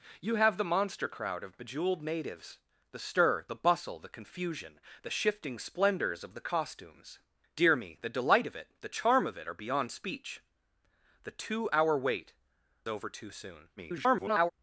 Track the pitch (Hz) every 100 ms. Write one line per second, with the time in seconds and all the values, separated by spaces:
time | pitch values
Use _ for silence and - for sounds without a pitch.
0 | - - 190 220 220 185 180 175 202 -
1 | 139 - 104 90 95 - 117 135 185 175
2 | 151 165 135 85 - - _ _ _ 120
3 | - 180 165 92 - 117 175 170 - 82
4 | 85 - 107 - 180 143 82 76 - -
5 | - - 208 208 143 117 - - 196 185
6 | 104 85 95 110 - 175 147 - 85 76
7 | - - _ _ _ - 170 143 92 78
8 | 117 127 127 214 143 80 76 _ 113 -
9 | 220 254 156 85 80 87 107 139 120 -
10 | 196 160 - - _ _ _ _ _ _
11 | _ _ - - - 220 226 151 160 147
12 | 131 104 - _ _ _ _ _ 113 107
13 | 107 - 107 - 98 80 78 - 82 170
14 | 247 233 190 214 175 _